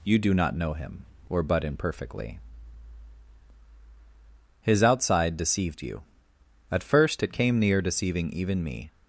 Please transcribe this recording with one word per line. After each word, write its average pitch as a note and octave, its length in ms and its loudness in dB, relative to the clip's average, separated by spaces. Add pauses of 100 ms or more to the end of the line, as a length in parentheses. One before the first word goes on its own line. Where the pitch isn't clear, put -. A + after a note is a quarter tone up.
You G#2 160 4
do G#2 140 4
not F2+ 220 2
know D#2+ 180 -2
him, - 320 -10 (240)
or F2 140 0
but D#2 200 2
imperfectly. C2+ 760 -6 (2250)
His G#2+ 220 4
outside F2 540 4
deceived E2 440 -2
you; G#1+ 220 -10 (680)
at A2+ 120 -2
first D3+ 400 4
it G#2 100 -4
came B2 260 2
near G2 240 4
deceiving F2 480 -2
even F#2 320 -2
me. C2 280 -8 (180)